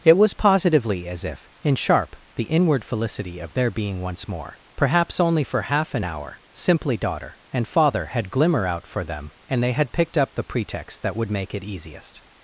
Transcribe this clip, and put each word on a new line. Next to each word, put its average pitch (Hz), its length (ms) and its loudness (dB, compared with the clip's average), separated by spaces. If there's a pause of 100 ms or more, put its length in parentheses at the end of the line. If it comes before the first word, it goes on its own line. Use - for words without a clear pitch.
It 165 140 8
was 208 160 4
positively 147 720 2
as 87 160 -6
if, 78 260 -8 (120)
in 143 140 2
sharp, 123 400 0 (200)
the 117 100 -2
inward 160 380 2
felicity 107 560 -4
of 82 140 -8
their 127 160 2
being 98 320 -4
once 90 260 -6
more, 85 320 -8 (160)
perhaps 156 440 2
only 170 240 2
for 110 200 -2
half 147 300 -2
an 110 120 -2
hour, 76 360 -8 (140)
simply 156 420 0
daughter 87 420 -4 (140)
and 117 160 0
father 120 400 2
had 104 220 -4
glimmer 135 360 2
out 87 200 -2
for 95 180 -6
them, 76 280 -8 (180)
and 123 120 0
they 123 100 2
had 131 200 0
picked 165 260 0
up - 180 0
the 147 80 -2
pretext - 580 -6
that 98 140 -2
would 107 160 -2
make 98 220 -4
it 95 100 -6
easiest. 90 580 -12 (220)